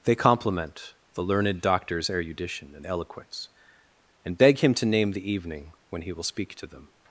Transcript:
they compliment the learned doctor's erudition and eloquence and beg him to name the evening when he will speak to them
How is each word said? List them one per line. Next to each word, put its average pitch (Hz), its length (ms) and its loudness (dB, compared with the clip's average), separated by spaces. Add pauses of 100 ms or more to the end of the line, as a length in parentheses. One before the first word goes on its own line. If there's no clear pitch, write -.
they 120 120 4
compliment 98 800 0 (180)
the 90 100 -6
learned 98 380 0
doctor's 90 480 0
erudition 82 680 -6
and 73 100 -18
eloquence - 640 -10 (760)
and 90 120 -6
beg 135 220 8
him 139 160 4
to - 100 -2
name 107 260 2
the 98 200 -4
evening 80 420 -6 (160)
when 87 140 -8
he 90 100 -8
will 82 100 -8
speak - 320 -6
to - 120 -14
them 69 240 -20 (180)